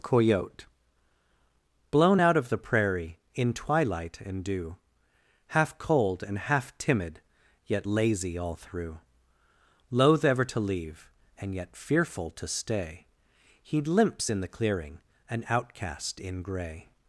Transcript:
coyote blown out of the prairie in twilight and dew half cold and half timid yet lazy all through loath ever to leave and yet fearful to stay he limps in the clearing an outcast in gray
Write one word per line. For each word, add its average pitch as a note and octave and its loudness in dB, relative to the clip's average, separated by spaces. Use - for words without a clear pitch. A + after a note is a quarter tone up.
coyote A2 2
blown F3+ 6
out E3+ 6
of B2+ 0
the G#2+ 0
prairie F#2 0
in A#2+ 0
twilight G2+ -2
and F#2+ -8
dew F2+ -4
half D#3 -2
cold G#2+ 2
and G2+ -6
half C#3 -2
timid F2+ -2
yet G2+ -2
lazy G2+ 0
all E2+ -4
through E2 -10
loath D3 4
ever C3 4
to B2 -4
leave F2+ -4
and G2 -6
yet F2+ -10
fearful C#3+ -2
to - -12
stay F2 -6
he D3+ -2
limps E3 2
in G2+ -2
the F2+ -4
clearing F2 -4
an A#2 -6
outcast - -6
in F#2 -8
gray F2 -8